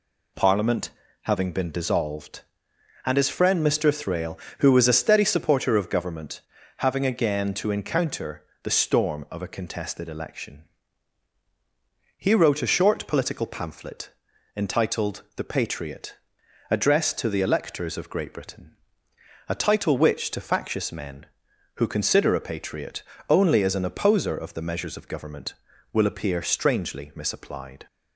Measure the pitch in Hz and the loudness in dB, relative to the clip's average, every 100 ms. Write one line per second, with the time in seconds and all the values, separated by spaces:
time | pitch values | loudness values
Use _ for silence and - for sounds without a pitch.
0 | _ _ _ - 95 98 110 117 - _ | _ _ _ 2 2 4 2 0 -4 _
1 | _ _ - 101 92 87 87 80 82 92 | _ _ -2 0 0 -2 -2 -4 0 0
2 | 76 76 - - _ _ _ _ _ - | 0 -8 -12 -20 _ _ _ _ _ -8
3 | - 131 135 - 180 185 156 147 151 143 | 0 0 0 2 2 4 2 2 2 0
4 | - 85 82 87 - - 139 127 120 117 | -4 -2 -2 -6 -14 2 6 6 6 2
5 | - 208 208 165 - 135 - 110 92 92 | 4 4 4 0 2 2 4 0 2 -2
6 | 87 80 78 - _ _ - _ 135 135 | -2 -8 -10 -14 _ _ -20 _ 0 0
7 | 135 117 113 101 101 95 107 101 98 160 | -2 0 0 0 -2 -2 -2 -2 0 -2
8 | 170 - 78 76 _ _ - - - 127 | -2 -4 -8 -8 _ _ -4 -2 2 2
9 | 95 76 73 85 90 - 87 - 80 - | 2 -2 -6 -8 -8 -8 -8 -6 -8 -8
10 | 80 78 80 - - 71 - _ _ _ | -8 -8 -8 -10 -16 -16 -20 _ _ _
11 | _ _ _ _ _ _ _ _ _ _ | _ _ _ _ _ _ _ _ _ _
12 | _ _ 196 214 160 139 123 - 190 - | _ _ 2 6 6 4 0 4 4 4
13 | - 147 120 - 113 - 82 - 76 - | 0 -2 0 -4 -4 -4 -8 -6 -12 -12
14 | - _ _ _ _ - 101 123 110 - | -16 _ _ _ _ -4 0 2 0 0
15 | 104 101 _ - - 139 117 - 80 - | -2 -4 _ -10 -4 -2 -2 -4 -8 -8
16 | - - _ _ _ _ _ 107 139 147 | -14 -18 _ _ _ _ _ 2 4 2
17 | - - 113 98 95 160 - - 85 - | 2 -2 -2 0 2 0 -2 -6 -6 -6
18 | 80 85 76 - - - 78 _ _ _ | -6 -6 -6 -10 -14 -16 -20 _ _ _
19 | _ _ _ - - 190 - 214 - 131 | _ _ _ -20 -6 0 2 2 2 4
20 | 151 - - - - 76 73 95 - 80 | 4 4 -6 -8 -2 -4 -2 -8 -6 -8
21 | 71 69 76 _ _ _ _ - 113 107 | -10 -12 -18 _ _ _ _ -2 0 0
22 | 98 190 151 87 - 82 - 80 69 - | 2 4 4 0 -2 -8 -8 -8 -8 -12
23 | - - - 165 190 117 95 95 92 - | -16 -20 2 4 6 4 4 0 -2 2
24 | 202 214 98 80 82 - 82 85 85 78 | 2 4 0 -4 -6 -6 -4 -4 -6 -10
25 | - 78 76 73 - - _ _ _ 110 | -10 -10 -8 -10 -12 -16 _ _ _ 2
26 | 104 - 101 87 - - 147 120 87 69 | 2 2 -2 0 -2 0 0 0 -4 -8
27 | 73 - 71 - - 69 65 67 - _ | -12 -8 -8 -8 -10 -10 -10 -16 -20 _
28 | _ | _